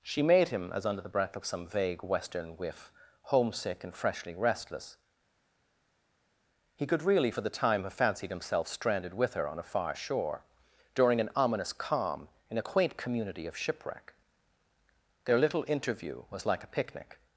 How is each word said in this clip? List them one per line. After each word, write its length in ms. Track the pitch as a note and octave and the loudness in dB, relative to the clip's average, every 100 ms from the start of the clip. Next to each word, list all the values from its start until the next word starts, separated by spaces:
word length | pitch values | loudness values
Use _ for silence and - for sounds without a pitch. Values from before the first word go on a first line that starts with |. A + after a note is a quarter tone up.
She 200 | - - | -4 0
made 260 | D3+ F3+ E3+ | 6 6 6
him, 220 | G#2+ F2+ | 0 -4
as 120 | F#2+ | -4
under 160 | G#2 G2+ | -2 -4
the 120 | F#2+ | -2
breath 220 | G2+ F#2+ | -2 0
of 100 | G2+ | -4
some 220 | - F2+ F2 | -6 -6 -2
vague 360 | G#2 F#2 F2 | 0 0 -2
western 540 | F#2 F#2 - F2+ E2 E2 | -2 -2 -2 -8 -8 -8
whiff, 340 | F2 - - _ - _ | -8 -8 -18 _ -20 _
homesick 600 | - C3+ A#2 - G2+ F2+ | 2 2 4 -2 -6 -6
and 120 | F#2 | -10
freshly 380 | - A2 - F2 | -2 -2 -2 -10
restless; 640 | E2+ A#2 - - D2 - - _ _ _ _ _ _ _ _ _ _ _ _ _ _ _ _ _ _ | 0 0 0 -6 -10 -12 -20 _ _ _ _ _ _ _ _ _ _ _ _ _ _ _ _ _ _
he 100 | C#3 | 0
could 160 | D#3+ | 2
really 300 | E3 G3 B2 | 4 4 4
for 120 | A2 | 2
the 80 | G#2+ | -4
time 320 | - A#2+ G#2 | 2 2 4
have 120 | F#2+ | 0
fancied 360 | - A#2 G2 F2+ | 2 2 2 -6
himself 380 | F2+ - F#2 E2 | -8 0 0 0
stranded 480 | - A#2 G2+ F2+ | -2 0 0 -2
with 180 | F#2+ B2 | 0 0
her 140 | F#2 D2 | 0 -4
on 100 | D#2+ | -4
a 60 | |
far 320 | - G2 E2 | -4 -2 -2
shore, 480 | C#2+ - C3 D#2+ - _ _ _ _ _ | -4 -2 -2 -2 -4 _ _ _ _ _
during 260 | - B2 A#2+ | 4 6 6
an 120 | A2 | 2
ominous 380 | - B2+ G#2+ F2+ | 2 2 2 -2
calm, 560 | - - C#3+ F#2 D2 D2+ _ _ | -6 0 0 2 -2 -6 _ _
in 80 | A#2 | -4
a 40 | |
quaint 360 | - F#3+ F3 - | 0 2 2 0
community 500 | B2+ A#2+ G2+ E2+ E2 | -2 -2 -2 -6 -8
of 100 | - | -4
shipwreck. 560 | - - - - - _ _ _ _ _ _ _ _ _ _ _ | -4 -4 -8 -10 -16 _ _ _ _ _ _ _ _ _ _ _
Their 160 | - A#2+ | 2 4
little 240 | D3+ E3 | 4 2
interview 600 | - D3 - G#2 D#2 B1 - | 0 -2 0 -4 -6 -8 -10
was 160 | G2 | -4
like 200 | G#2+ F#2 | 0 -2
a 80 | - | -2
picnic 480 | - - - - - _ | -4 -4 -8 -14 -20 _